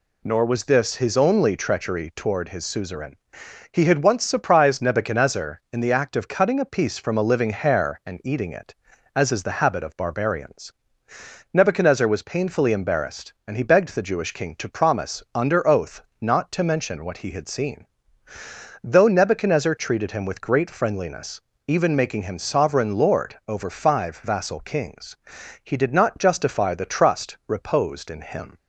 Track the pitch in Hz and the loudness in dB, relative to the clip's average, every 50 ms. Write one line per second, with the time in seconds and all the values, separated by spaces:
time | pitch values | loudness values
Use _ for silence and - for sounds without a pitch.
0 | _ _ _ _ _ 101 110 113 117 117 127 117 - - 139 123 107 - - - | _ _ _ _ _ -2 0 0 2 2 0 -2 2 4 4 4 4 2 -4 -2
1 | 131 117 101 127 139 165 208 220 160 110 92 80 - - 104 87 - - 92 85 | -2 0 2 4 4 4 4 4 2 2 0 0 -2 -2 -2 -2 -2 -4 -4 -4
2 | 80 80 _ - - 110 98 92 87 85 95 87 82 - - 113 98 87 90 76 | -6 -8 _ -6 -4 -2 -2 -2 -4 -6 -10 -10 -10 -8 -6 -6 -6 -6 -8 -10
3 | 76 69 - _ _ _ - - - - - - - _ _ 180 160 160 175 147 | -12 -12 -16 _ _ _ -20 -20 -20 -20 -20 -20 -20 _ _ 2 4 4 4 6
4 | 143 196 240 240 - - - 240 - - 180 160 147 143 135 - 123 127 117 117 | 6 4 4 4 -2 -4 -4 -4 2 4 6 6 6 6 2 2 0 0 0 0
5 | 107 - 110 113 131 135 - 98 82 73 76 - _ _ - 120 120 120 123 127 | 0 0 2 2 2 2 0 -4 -6 -6 -8 -14 _ _ -6 -4 0 0 0 0
6 | - - - 123 104 _ - - 190 208 262 277 269 _ - - 160 107 - - | -2 -2 -4 -4 -4 _ 0 0 0 2 2 -2 -4 _ -2 -2 -2 -2 -2 -6
7 | - 123 110 110 107 110 123 120 120 110 104 - - 151 131 101 82 71 73 - | -4 -2 0 0 2 2 2 2 2 -2 -2 -2 0 2 2 2 0 -2 -4 -8
8 | _ 104 90 - - 127 143 135 104 85 71 - - - - _ _ _ _ _ | _ -14 -14 -10 -6 -6 -4 -4 -4 -8 -8 -12 -16 -18 -20 _ _ _ _ _
9 | _ _ _ 135 143 123 123 101 - 104 92 - 151 131 95 90 78 78 _ - | _ _ _ 0 0 0 0 -4 -4 -6 -4 0 0 0 0 -2 -8 -8 _ -6
10 | 90 85 78 - 104 110 92 76 65 - - - - - _ _ _ _ _ _ | -6 -4 -4 -2 -2 -2 -2 -4 -8 -14 -18 -18 -20 -20 _ _ _ _ _ _
11 | _ _ - - - - - - _ _ - 175 196 202 175 - 180 156 139 123 | _ _ -20 -20 -20 -20 -20 -20 _ _ 4 4 4 6 4 4 4 4 6 6
12 | 123 110 107 101 - - - 170 185 185 - - 143 120 107 98 92 98 87 78 | 4 2 2 0 -2 -6 -4 -4 -4 -2 0 0 2 2 2 0 0 -2 -2 -2
13 | 71 67 - - - - _ _ _ - 107 113 123 110 160 196 180 123 - 120 | -4 -6 -10 -14 -18 -20 _ _ _ -10 -6 -6 2 4 4 4 4 0 -6 -6
14 | 101 98 92 85 82 - - - 95 82 80 - - 101 - - 160 165 143 98 | -4 -4 -6 -4 -6 -8 -8 -8 -10 -10 -8 -10 -12 -12 -2 0 2 2 2 0
15 | 67 - - - - _ _ 120 120 139 165 175 - 156 151 113 80 - - - | -4 -8 -12 -14 -14 _ _ -2 0 2 0 2 4 4 4 4 2 -4 -14 -20
16 | _ _ _ _ 113 110 123 160 - _ - - 180 165 160 160 - - 92 73 | _ _ _ _ -2 0 0 0 0 _ -4 -4 -2 -2 -2 -2 -4 -8 -10 -8
17 | 80 90 87 - - 95 87 95 78 - - - 139 143 - - - _ _ _ | -8 -10 -10 -8 -10 -8 -8 -10 -10 -10 -8 -6 -6 -6 -8 -12 -20 _ _ _
18 | _ _ _ _ _ _ - - - - - - - - - - - 123 123 180 | _ _ _ _ _ _ -20 -20 -18 -18 -18 -20 -20 -20 -20 -14 -8 4 6 6
19 | 202 226 190 180 190 196 226 - - 196 175 151 135 160 156 - - - 120 110 | 8 8 6 4 4 4 2 0 2 2 2 2 2 0 -2 -2 -2 -2 -2 -2
20 | 104 95 - 107 98 95 92 - - - 117 147 170 - - - 127 110 104 95 | -2 -4 -4 -6 -6 -6 -6 -8 0 2 2 2 2 -2 -4 -4 -2 -2 -2 -4
21 | 90 80 69 - - - - - _ _ _ _ _ - 151 175 165 170 151 139 | -6 -8 -10 -12 -14 -14 -16 -18 _ _ _ _ _ -2 0 0 2 2 2 2
22 | 127 120 - 107 95 104 92 87 - - - 143 147 151 143 135 113 107 101 101 | 0 0 -2 -6 -6 -6 -8 -8 -8 -2 2 2 2 4 2 0 0 0 2 2
23 | 143 190 185 90 62 - - - _ - 107 104 - 90 - - - 156 147 123 | 2 2 2 0 -2 -6 -14 -16 _ -8 -8 -6 -6 -8 -10 0 0 2 2 2
24 | - 85 80 - - 113 107 95 - - 87 73 - - - 151 113 73 - - | -2 -6 -8 -8 -4 -4 -4 -4 -4 -8 -10 -10 -8 -6 -6 -6 -6 -6 -10 -16
25 | - - - _ _ - - - - - - _ _ - 147 127 135 123 127 175 | -20 -20 -20 _ _ -20 -20 -20 -20 -20 -20 _ _ -6 -2 -2 0 2 4 2
26 | 208 - - - - 185 170 - - 139 - - 104 92 87 87 92 - - - | 2 2 0 2 2 2 2 2 -2 -2 0 0 0 0 0 -4 -6 -6 2 4
27 | 170 135 - - - - - _ _ - 107 104 _ - - 147 104 82 71 73 | 4 4 4 0 -8 -14 -16 _ _ -6 -6 -6 _ 0 0 0 0 -2 -6 -10
28 | - - 80 78 - - - - - - - _ _ | -12 -12 -12 -12 -14 -12 -12 -12 -12 -12 -18 _ _